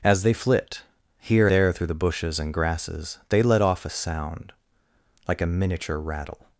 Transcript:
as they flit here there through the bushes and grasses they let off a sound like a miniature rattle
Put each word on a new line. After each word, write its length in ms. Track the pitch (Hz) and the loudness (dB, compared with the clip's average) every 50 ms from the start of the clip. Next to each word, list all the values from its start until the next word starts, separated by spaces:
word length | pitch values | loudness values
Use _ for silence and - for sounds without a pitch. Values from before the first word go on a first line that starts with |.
| - | 4
as 200 | 104 101 92 98 | 4 2 4 2
they 100 | 113 113 | 0 0
flit 480 | - - 127 127 - - _ - - - _ _ _ _ _ _ _ | 0 2 2 2 2 0 _ -16 -16 -16 _ _ _ _ _ _ _
here 280 | _ - 110 110 107 101 | _ 2 4 4 6 6
there 240 | 95 95 95 92 | 6 6 4 4
through 140 | 87 - 87 | 2 0 -4
the 80 | 82 82 | -4 -2
bushes 460 | 80 90 87 82 - - 82 78 76 | 0 0 0 0 -2 -4 -4 -4 -4
and 140 | 76 78 78 | -6 -4 -2
grasses 640 | 85 80 82 82 80 - - 80 80 78 - - _ _ _ | -2 0 0 -2 -4 -6 -10 -10 -10 -12 -12 -16 _ _ _
they 140 | 104 104 113 | 2 2 4
let 180 | 120 113 107 | 4 4 4
off 240 | 104 95 90 - - | 4 2 2 0 -6
a 40 | 87 | -10
sound 640 | - - - 87 80 78 76 73 - - - - _ _ _ _ _ _ _ _ _ _ _ _ _ _ _ - | -10 -8 -6 -6 -4 -4 -6 -8 -8 -12 -14 -18 _ _ _ _ _ _ _ _ _ _ _ _ _ _ _ -6
like 120 | 90 - | -4 -2
a 60 | 87 | -2
miniature 520 | 85 87 92 95 92 90 82 - - 80 78 | -2 0 0 0 -2 -2 -4 -6 -6 -6 -6
rattle 500 | 78 78 76 76 73 - - _ _ _ _ | -6 -6 -8 -8 -8 -12 -14 _ _ _ _